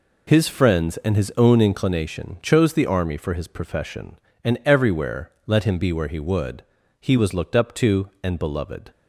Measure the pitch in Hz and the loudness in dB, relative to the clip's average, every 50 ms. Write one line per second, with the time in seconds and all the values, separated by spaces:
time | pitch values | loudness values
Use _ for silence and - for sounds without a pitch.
0 | _ _ _ _ _ - 147 160 160 - - - 135 120 95 85 82 82 - - | _ _ _ _ _ 4 4 4 4 0 0 2 4 4 4 4 0 -2 -4 -4
1 | - 110 104 107 98 - - - 120 120 120 117 110 101 95 - - 95 90 82 | -2 0 0 0 0 -2 2 4 6 6 6 6 4 2 0 -2 -2 -2 -2 -2
2 | 80 82 - - - - 90 - - - 156 156 165 156 - 165 131 - 95 92 | -4 -6 -8 -12 -12 -12 -14 -12 -2 2 2 4 4 2 0 -2 0 0 0 0
3 | 85 82 73 73 - 95 85 82 82 - _ - 85 - - 80 71 - - - | 0 -2 -6 -6 -6 -6 -6 -6 -8 -10 _ -12 -12 -6 -6 -8 -8 -8 -12 -14
4 | 50 - - _ _ _ _ _ _ 117 120 - _ 147 143 135 127 110 87 78 | -14 -16 -18 _ _ _ _ _ _ -2 -2 0 _ 2 2 4 4 0 0 0
5 | 73 62 57 67 78 _ _ _ _ - 107 107 - 110 95 85 90 90 85 80 | -4 -6 -6 -10 -12 _ _ _ _ 0 0 0 2 0 -2 0 -2 -2 -2 -2
6 | 78 76 80 80 73 82 95 87 71 62 62 - _ _ _ _ _ _ _ _ | -4 -6 -6 -8 -4 -2 -2 -2 -4 -6 -10 -14 _ _ _ _ _ _ _ _
7 | _ - 131 123 110 95 - 87 80 _ - 120 120 - _ - 131 110 98 95 | _ 0 2 2 2 0 0 -4 -6 _ 0 0 0 0 _ -2 0 2 2 0
8 | 95 - _ _ - 92 90 80 85 78 73 73 67 - - 50 - - _ _ | -2 -6 _ _ -6 -6 -4 -4 -4 -6 -6 -6 -8 -10 -12 -16 -16 -20 _ _
9 | _ | _